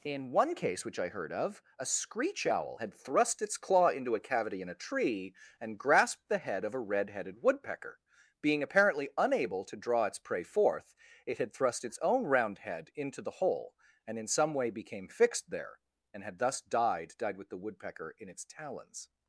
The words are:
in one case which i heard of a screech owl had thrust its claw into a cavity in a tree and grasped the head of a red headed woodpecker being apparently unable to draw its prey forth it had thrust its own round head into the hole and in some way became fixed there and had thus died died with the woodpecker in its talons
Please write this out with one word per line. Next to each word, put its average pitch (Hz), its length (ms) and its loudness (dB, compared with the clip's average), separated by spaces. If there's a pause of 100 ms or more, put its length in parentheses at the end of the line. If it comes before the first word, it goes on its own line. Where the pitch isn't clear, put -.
in 135 280 -6
one 247 240 4
case 92 280 -2
which 113 140 -6
i 90 120 -2
heard 82 220 -6
of 147 300 -4 (160)
a 131 80 -6
screech - 640 -2
owl 76 320 -2
had 107 160 -6
thrust - 480 0
its 208 160 -4
claw 180 320 6
into 123 260 0
a 104 40 -2
cavity 107 420 -2
in 90 80 -6
a 90 60 -8
tree 117 600 -2 (240)
and 110 180 -8
grasped 160 520 4
the 208 80 2
head 104 260 -4
of 107 100 -4
a 131 60 -4
red 101 300 0
headed 101 340 -10
woodpecker - 560 -2 (420)
being 147 220 2
apparently 147 540 4
unable 156 480 2
to - 100 -12
draw 117 300 2
its 95 120 -4
prey 92 260 -4
forth - 520 2 (300)
it 127 120 -4
had 120 140 -2
thrust - 320 0
its 117 160 -8
own 233 240 2
round 123 360 2
head 82 360 -10
into 139 260 -8
the - 220 -4
hole 87 320 0 (320)
and 113 100 -6
in 110 100 -8
some 156 260 2
way 131 160 0
became 101 400 -10
fixed - 400 0
there 71 320 -10 (320)
and 98 100 -12
had 95 160 -12
thus 123 220 0
died 101 560 0
died 104 180 -4
with 95 140 -14
the 95 100 -10
woodpecker 95 600 -10
in 98 100 -14
its - 160 -16
talons - 640 -14 (200)